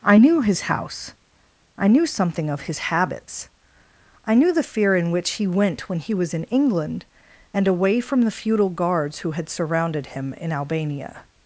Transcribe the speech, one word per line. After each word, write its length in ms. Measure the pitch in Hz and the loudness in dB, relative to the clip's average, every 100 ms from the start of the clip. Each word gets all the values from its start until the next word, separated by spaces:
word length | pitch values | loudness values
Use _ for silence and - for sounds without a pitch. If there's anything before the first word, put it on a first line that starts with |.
"I 140 | 202 | 8
knew 240 | 208 269 330 | 8 8 6
his 220 | 214 185 | 2 0
house. 520 | - 151 - - - - _ _ _ _ _ - | -2 -4 -4 -12 -16 -20 _ _ _ _ _ 0
I 120 | 196 | 4
knew 160 | 254 | 4
something 440 | 339 - 175 165 151 | 2 0 -2 -2 -4
of 120 | 143 | -6
his 180 | - 156 | -6 -8
habits. 720 | - 165 180 - - - - _ _ _ _ _ _ _ | -2 0 0 -4 -14 -16 -18 _ _ _ _ _ _ _
I 80 | - | 0
knew 200 | 226 339 | 4 4
the 100 | 330 | 2
fear 320 | - - 202 | -2 0 2
in 160 | 185 170 | 2 2
which 200 | 175 170 | -2 -4
he 160 | - 196 | -4 -2
went 420 | 180 202 - - | 0 0 -2 -6
when 100 | 175 | -6
he 140 | 143 | -4
was 200 | 202 175 | -2 -2
in 120 | 165 | -4
England 580 | 160 254 285 180 151 180 - _ _ - _ | -2 0 2 0 -4 -8 -12 _ _ -20 _
and 160 | 202 196 | 0 0
away 340 | 180 190 233 | 2 2 0
from 200 | 240 262 | 0 0
the 160 | 226 - | 0 -2
feudal 320 | 220 220 196 | -2 0 0
guards 500 | 175 175 175 147 - | 0 0 0 -2 -6
who 120 | 170 | -6
had 180 | 156 160 | -6 -8
surrounded 580 | - 156 165 165 156 135 | -6 -2 0 0 -4 -8
him 280 | 135 135 | -8 -8
in 160 | - 165 | -6 -6
Albania. 720 | 147 147 160 151 143 - - - _ | -6 -4 -4 -4 -6 -10 -16 -20 _